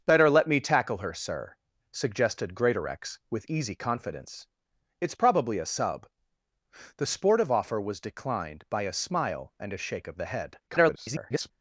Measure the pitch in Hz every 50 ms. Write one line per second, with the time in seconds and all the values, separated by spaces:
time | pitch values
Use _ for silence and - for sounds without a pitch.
0 | _ - 160 156 160 151 143 156 - 156 147 139 131 - 156 131 120 - 117 87
1 | 98 87 82 - - - 82 71 53 50 - _ _ _ _ _ _ _ - -
2 | - 120 101 - 120 110 - - 117 90 90 - 120 120 117 101 76 67 69 -
3 | - - - _ _ _ 117 110 - - 160 160 139 104 95 _ - 123 120 120
4 | - 101 78 69 - - - - - _ _ _ _ _ _ _ _ _ _ _
5 | 175 170 - - 233 247 214 175 123 117 107 90 80 - - - 123 95 73 64
6 | - - _ _ _ _ _ _ _ _ _ _ _ _ _ - - - _ -
7 | 143 - - - - 196 220 226 220 131 123 107 95 - 117 107 101 104 101 -
8 | - 107 _ - - 139 120 101 85 78 76 76 - _ - 107 104 95 90 -
9 | - - 180 175 147 107 82 65 67 - _ _ - 101 98 92 - - 113 92
10 | - 87 78 87 87 85 127 113 80 - - - _ _ - 170 170 156 139 -
11 | - 110 131 - 107 - 127 - - - _ _